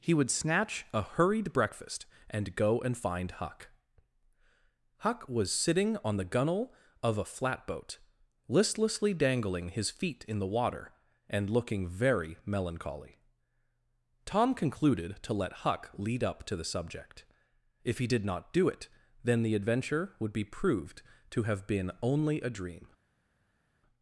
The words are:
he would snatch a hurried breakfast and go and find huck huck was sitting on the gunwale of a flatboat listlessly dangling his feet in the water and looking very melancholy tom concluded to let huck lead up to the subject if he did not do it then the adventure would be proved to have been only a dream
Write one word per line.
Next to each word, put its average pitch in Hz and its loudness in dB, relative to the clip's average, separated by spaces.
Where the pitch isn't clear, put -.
he 170 4
would 143 4
snatch 170 0
a 104 2
hurried 196 2
breakfast - -2
and 98 -4
go 110 4
and 123 -2
find 90 -2
huck - -10
huck 233 -2
was 113 2
sitting 196 2
on 107 0
the 95 0
gunwale 165 0
of 113 2
a 95 -2
flatboat - -6
listlessly 208 2
dangling 113 2
his 101 -2
feet - -4
in 110 -4
the 95 0
water 117 -2
and 101 0
looking 107 0
very 90 0
melancholy 82 -4
tom 240 2
concluded 120 2
to - -2
let 98 -2
huck - -2
lead 123 -2
up 92 -4
to - -4
the 82 -6
subject - -8
if 120 -2
he 123 0
did 113 0
not 90 -4
do 170 4
it - -6
then 117 2
the 110 2
adventure 123 0
would 107 -2
be 107 -2
proved 104 -2
to 120 0
have 98 -2
been 95 0
only 151 2
a 127 -4
dream 90 -8